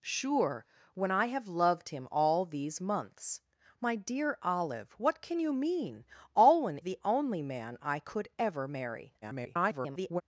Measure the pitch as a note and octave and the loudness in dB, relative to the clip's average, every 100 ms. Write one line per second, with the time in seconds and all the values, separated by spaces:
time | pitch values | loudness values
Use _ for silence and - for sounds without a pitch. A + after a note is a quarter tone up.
0 | - - C4 C#4+ D#3 A#2+ - _ _ - | -6 -4 0 2 2 0 -10 _ _ -4
1 | F#3+ F#3+ A#3 C4 G#3+ E3+ F3 E3+ - C#3+ | 0 2 0 -2 -4 4 4 4 -2 -10
2 | C3 D3+ D#3 E3 F3+ D3 D3 - F#3 G3+ | -2 2 4 4 0 -4 -6 -6 -4 -4
3 | G2+ - - - _ _ - _ A#3+ A3+ | -4 -12 -10 -10 _ _ -20 _ -4 -4
4 | F#3+ B3+ D4+ - F3 F3+ E3 A#2 G#2 - | -4 -2 -2 0 0 0 0 -4 -8 -2
5 | B3+ D#4+ - E4+ D#4 C4 D4+ F4+ F#3+ A2 | -2 -2 -6 -2 0 0 0 0 -2 -6
6 | - - - - A#3+ E4 A#3 C#3+ E3+ - | -16 -20 -2 8 8 8 2 -4 -6 -4
7 | G3 B3 C#4+ F#3 C#3+ B2+ A2+ B2 D3 D3 | 0 0 0 -2 -4 -6 -8 -8 -4 -6
8 | - G#3+ G3+ - A3+ D3+ C3+ C#3+ B2 A#2 | -4 -6 -6 -2 -2 -2 -4 -4 -6 -8
9 | - _ G#2+ C3 B2 F3 F#3+ C#3+ B2+ D3 | -12 _ -10 -8 -4 0 0 0 -6 -4
10 | F#3+ E3+ | -4 -4